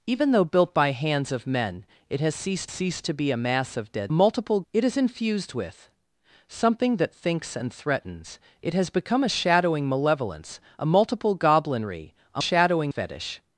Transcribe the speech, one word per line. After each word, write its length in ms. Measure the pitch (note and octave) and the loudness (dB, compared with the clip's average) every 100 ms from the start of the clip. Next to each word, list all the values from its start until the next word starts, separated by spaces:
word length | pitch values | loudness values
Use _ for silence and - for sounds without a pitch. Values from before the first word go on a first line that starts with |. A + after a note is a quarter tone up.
| - | -2
Even 240 | A#3+ C#4+ | 0 4
though 140 | A#3+ | 4
built 280 | E3+ F3+ F3 | 4 4 4
by 180 | E3 C#3+ | 4 2
hands 400 | B2 D#3 D3 C3+ | 0 0 0 0
of 140 | C3 | -4
men, 400 | C3+ B2+ A2 F2+ - _ _ | -2 -2 -2 -6 -16 _ _
it 100 | C3+ | -2
has 140 | D#3 | -2
ceased 360 | - G3 F#3 - | -2 -4 -4 -6
ceased 380 | - F#3 - | -4 -4 -4
to 80 | F3 | -6
be 180 | D3 C#3+ | -2 -2
a 60 | A#2+ | 0
mass 400 | B2 C3 B2+ B2 | 0 0 -2 -6
of 140 | G#2+ | -6
dead 180 | A2 G2+ | -8 -2
multiple: 500 | D#3 G3+ - G#3+ G#3 E3+ | 4 4 2 -2 -2 0
it 100 | A3 | 0
is 140 | B3 C#4 | 0 0
infused 560 | B3+ - A3 G#3 - | -2 0 -2 -2 -4
with 380 | B2 E2+ - - _ _ _ _ _ _ | -6 -8 -10 -20 _ _ _ _ _ _
Something 480 | - A3+ A3+ B3 A3 | 0 0 2 0 0
that 180 | D#3 | -2
thinks 400 | _ F3 E3+ - | _ -4 -4 -4
and 160 | B2+ A#2+ | -6 -8
threatens; 680 | - D3 C3+ - E2+ E2 - _ _ | -6 -4 -4 -4 -14 -14 -20 _ _
it 100 | E3+ | -4
has 160 | F3 F3 | -2 0
become 340 | F3+ - B3 | -2 -2 0
a 140 | C4 - | 0 -2
shadowing 500 | F3+ F3 F3 D#3 C#3 | 2 2 2 0 0
malevolence, 720 | C3 D3 D3+ A2+ D#2 - - _ - | 0 0 0 -4 -8 -16 -20 _ -6
a 80 | D3+ | 2
multiple 500 | F#3 G#3+ A3 A3 F#3 | 4 2 0 -2 2
goblinry, 800 | D#3 D#3 D3 B2 G#2 E2+ D#2 _ _ C3+ | 4 4 2 -4 -4 -8 -12 _ _ -6
a 80 | |
shadowing 500 | - E3+ F3 E3+ D3 | 0 2 4 2 0
fetish! 540 | B2+ F2+ C#2+ - - _ | -4 -6 -8 -12 -12 _